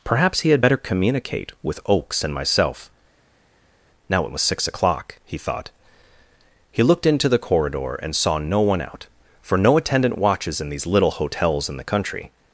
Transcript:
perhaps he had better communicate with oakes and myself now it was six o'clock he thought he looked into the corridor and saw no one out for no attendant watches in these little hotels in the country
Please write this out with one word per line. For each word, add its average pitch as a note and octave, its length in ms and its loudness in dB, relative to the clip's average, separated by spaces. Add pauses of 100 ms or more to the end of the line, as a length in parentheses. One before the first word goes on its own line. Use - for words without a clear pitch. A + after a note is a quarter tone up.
perhaps C#3 380 2
he D#3 80 2
had C#3 140 6
better B2+ 160 4
communicate G2+ 760 -2 (100)
with D2+ 240 -4
oakes - 360 0
and D2+ 100 -4
myself C#2 580 -2 (1200)
now F2+ 160 2
it - 60 -8
was - 120 -6
six - 240 -2
o'clock - 580 -2
he - 140 -10
thought - 320 -8 (1000)
he C#3 120 0
looked E3 240 4
into D3 220 2
the B2 100 4
corridor C#2 580 -2
and D#2 180 -8
saw D#2 240 0
no E2+ 220 0
one G2 220 2
out - 240 -12 (340)
for - 160 -2
no A2+ 200 6
attendant C3 420 0
watches F#2 420 -2
in D2 80 -6
these D2 180 -8
little F#2 260 4
hotels D2+ 560 -2
in C#2+ 80 -8
the - 80 -10
country F#2+ 460 -4 (220)